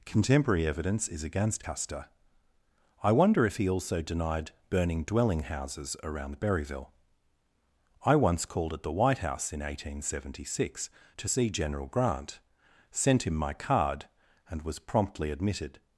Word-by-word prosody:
Contemporary 110 - +4
evidence 95 +8 0
is 80 -2 -8
against 100 +7 -1
Custer. - - -6 1.0
I 105 - +5
wonder 175 - +7
if 105 - +1
he 100 -4 +1
also 95 -2 -1
denied 80 -1 -3 0.2
burning 85 -4 +1
dwelling 110 -8 +2
houses 70 -2 -6
around 75 -2 -7
Berryville. 75 -10 -2 1.1
I - - +7
once 85 +1 +4
called 80 -4 -3
at 80 - -8
the 75 - -4
White 130 +8 +4
House - - -3
in 75 - -6
eighteen 75 0 -7
seventy 70 -2 -3
six - - -5 0.3
to - - -4
see 120 -3 +3
General 75 -6 -3
Grant; - - -1 0.5
sent 130 -3 +4
him 80 - -1
my 75 -2 -2
card, - - +1 0.4
and 80 -1 -8
was 80 0 -6
promptly 100 -9 0
admitted. 95 +4 -3
80 Hz, 145 wpm, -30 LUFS, 75-105 Hz, 1.1 s, wonder